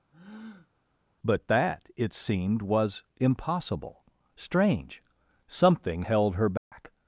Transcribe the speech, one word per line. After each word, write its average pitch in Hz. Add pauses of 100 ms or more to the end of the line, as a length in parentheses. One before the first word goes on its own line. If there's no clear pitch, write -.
(1200)
But 107
that, 107 (120)
it 117
seemed, 104
was 107 (140)
impossible. 131 (320)
Strange. 175 (420)
Something 95
held 101
her 107
back. - (140)